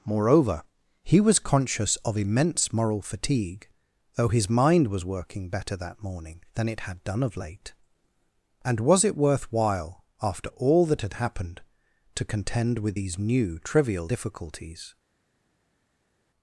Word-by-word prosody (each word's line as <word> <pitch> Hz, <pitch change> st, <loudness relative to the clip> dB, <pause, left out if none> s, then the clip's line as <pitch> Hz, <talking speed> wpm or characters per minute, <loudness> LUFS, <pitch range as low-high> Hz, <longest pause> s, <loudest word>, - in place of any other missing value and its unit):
Moreover, 110 Hz, +9 st, +3 dB, 0.4 s
he 165 Hz, -, +6 dB
was 215 Hz, -2 st, +6 dB
conscious 125 Hz, -7 st, +1 dB
of 115 Hz, -2 st, -4 dB
immense 130 Hz, -, +1 dB
moral 110 Hz, -2 st, 0 dB
fatigue, 105 Hz, -1 st, -4 dB, 0.5 s
though 120 Hz, -, +2 dB
his 115 Hz, -4 st, +1 dB
mind 150 Hz, +6 st, +5 dB
was 100 Hz, -4 st, -5 dB
working 95 Hz, 0 st, -8 dB
better 100 Hz, +1 st, -6 dB
that 90 Hz, +5 st, -12 dB
morning 85 Hz, -4 st, -12 dB
than 115 Hz, 0 st, -2 dB
it 110 Hz, -1 st, -6 dB
had 95 Hz, -2 st, -11 dB
done 105 Hz, +6 st, -3 dB
of 125 Hz, -8 st, -4 dB
late. 95 Hz, +6 st, -12 dB, 0.9 s
And 125 Hz, -3 st, -1 dB
was 180 Hz, -, +6 dB
it 210 Hz, -, +1 dB
worth 145 Hz, -4 st, +1 dB
while, 100 Hz, -6 st, -2 dB, 0.2 s
after -, -, -4 dB
all 160 Hz, +7 st, +5 dB
that 150 Hz, -1 st, 0 dB
had 100 Hz, -4 st, -6 dB
happened, 95 Hz, -5 st, -7 dB, 0.5 s
to -, -, -3 dB
contend 115 Hz, +3 st, -2 dB
with 105 Hz, -1 st, -4 dB
these 95 Hz, -2 st, -6 dB
new 105 Hz, -6 st, -1 dB
trivial 105 Hz, -, 0 dB
difficulties? 80 Hz, 0 st, -9 dB
110 Hz, 140 wpm, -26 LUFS, 95-125 Hz, 0.9 s, he